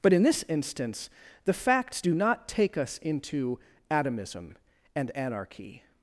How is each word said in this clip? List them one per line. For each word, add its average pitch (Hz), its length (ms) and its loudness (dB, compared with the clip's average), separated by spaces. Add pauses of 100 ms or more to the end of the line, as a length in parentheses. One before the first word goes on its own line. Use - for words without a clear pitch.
But 190 120 8
in 175 100 6
this 311 240 4
instance 135 640 -4 (360)
the 190 80 2
facts - 480 0
do 175 160 0
not 196 340 0
take 202 280 0
us 135 220 -4
into 139 600 -2 (320)
atomism 113 640 -2 (380)
and 139 220 -2
anarchy. 104 680 -8 (200)